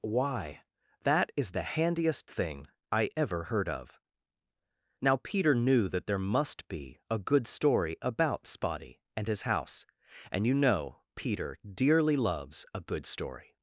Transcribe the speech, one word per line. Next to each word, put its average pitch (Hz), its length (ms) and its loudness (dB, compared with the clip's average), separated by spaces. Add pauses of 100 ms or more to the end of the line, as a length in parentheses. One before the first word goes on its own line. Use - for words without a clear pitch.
Why, 110 600 -2 (420)
that 156 340 2
is 110 140 -2
the 90 100 -2
handiest 160 640 0
thing 73 380 -4 (260)
I 110 240 2
ever 90 300 -2
heard 101 240 0
of." 65 300 -8 (1000)
Now 135 160 4
Peter 165 360 2
knew 120 360 4
that 90 180 -2
there 101 120 0
must 107 500 0
be 71 300 -10 (120)
a 113 80 0
good 123 280 2
story 98 540 2
about 131 460 -2
Spotty 76 540 -6 (160)
and 104 100 -2
his 110 140 -2
house, - 440 -4 (460)
and 104 160 2
you 131 60 4
know 104 480 2 (160)
Peter 85 400 -4 (180)
dearly 151 400 4
loves 82 580 -2
a 110 60 -6
good 80 260 -4
story. - 580 -8